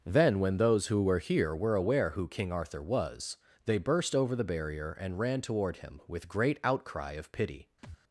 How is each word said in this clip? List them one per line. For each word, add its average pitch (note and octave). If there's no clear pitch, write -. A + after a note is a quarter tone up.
Then A2+
when F#2+
those A2+
who G#2
were F#2
here F2
were G#2+
aware G2
who F2+
King F#2
Arthur E2
was, F2
they A2
burst D3
over B2+
the A#2+
barrier D#2
and F#2
ran B2+
toward G#2
him -
with E2+
great A#2
outcry D2
of D2+
pity. C#2+